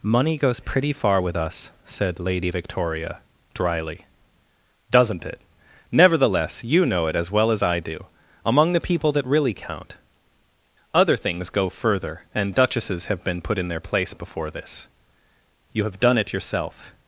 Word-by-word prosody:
"Money 125 +9 +2
goes 130 -4 +1
pretty 135 +2 -1
far 100 -9 +2
with 90 -1 -3
us," 80 -1 -5 0.2
said 90 -4 -3
Lady 90 0 -2
Victoria, 85 -2 -4 0.3
dryly. 80 -3 -3 0.9
"Doesn't 120 -8 +4
it? - - -10 0.5
Nevertheless 165 -7 +5
you 170 +10 +4
know 85 - 0
it 80 - -2
as 85 +2 -2
well 110 +2 +3
as 110 - 0
I 85 -1 +1
do 80 -1 -9 0.4
among 150 +9 +5
the 170 - +3
people 165 -3 0
that 145 -2 0
really 140 -2 +2
count - - -11 1.0
other - - +6
things 90 +1 -4
go 95 -2 0
further, 95 -6 -2
and 100 -2 -2
duchesses 115 -9 +2
have 95 -4 -3
been 90 -2 -3
put 95 +5 -2
in 90 - -3
their 85 -2 -5
place - - -1
before - - -8
this - - -6 0.9
you 105 - 0
have 100 -2 -6
done 125 0 +5
it 105 - 0
yourself. - - -4
100 Hz, 160 wpm, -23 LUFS, 90-125 Hz, 1.0 s, other